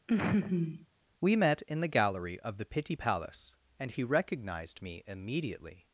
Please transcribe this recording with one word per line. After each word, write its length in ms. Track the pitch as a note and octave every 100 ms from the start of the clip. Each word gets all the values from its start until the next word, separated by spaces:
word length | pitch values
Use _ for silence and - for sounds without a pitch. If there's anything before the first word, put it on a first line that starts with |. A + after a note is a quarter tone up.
| - A3+ F#3+ G3 - F3+ E3 D#3+ - _ _ _
We 160 | F3+
met 280 | A3 E3+ D3+
in 180 | - D#3
the 60 | E3
gallery 520 | B2+ G#2 F#2+ F2 F2+
of 180 | A2+ G2+
the 60 |
Pitti 300 | G#2 D#3 -
Palace; 640 | D#3+ A#2+ F#2 E2 - - _ _ _
and 100 | C3+
he 140 | B2+
recognized 800 | A#2+ D3 - D3+ G2+ E2+ E2 -
me 220 | F#2+ E2+ -
immediately. 760 | F#2+ G2 D3+ C#3+ E2+ D#2+ F2 _